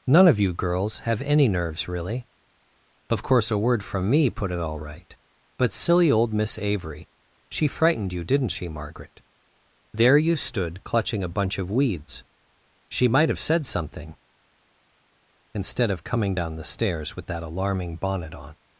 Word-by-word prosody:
"None 170 +8 +8
of 135 -12 +5
you 95 -3 +2
girls 90 +4 -1
have 115 -2 -2
any 145 0 +4
nerves, 85 -5 -2
really. 90 +8 -5 0.8
Of - - +1
course, 120 -3 +2
a 105 - +2
word 115 0 +1
from 95 0 -3
me 140 -1 +4
put 100 -5 -4
it 90 - -3
all 80 -2 -4
right, 75 +4 -13 0.4
but 125 -6 +1
silly 170 -2 +5
old 110 -1 +2
Miss 110 0 0
Avery 95 -7 -4 0.4
she 155 - +2
frightened 140 - +1
you, 90 -1 -4
didn't 125 +1 +1
she, 90 +1 -4
Margaret? 75 -1 -12 0.7
There 120 +6 +6
you 165 +2 +2
stood 95 - -2
clutching 110 -2 0
a 90 - -3
bunch 95 +2 -2
of 95 -1 -4
weeds. 105 - -1 0.7
She 125 - +2
might 140 +7 +4
have - - -1
said 160 -1 +2
something, 80 - -2 1.4
instead 105 +2 0
of 90 -4 -5
coming 105 -5 -1
down 85 -3 -3
the 80 - -9
stairs 85 -9 -1
with - - -10
that 85 -1 -5
alarming 90 0 -3
bonnet 95 -4 -4
on. - - -14
100 Hz, 170 wpm, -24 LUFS, 85-125 Hz, 1.4 s, None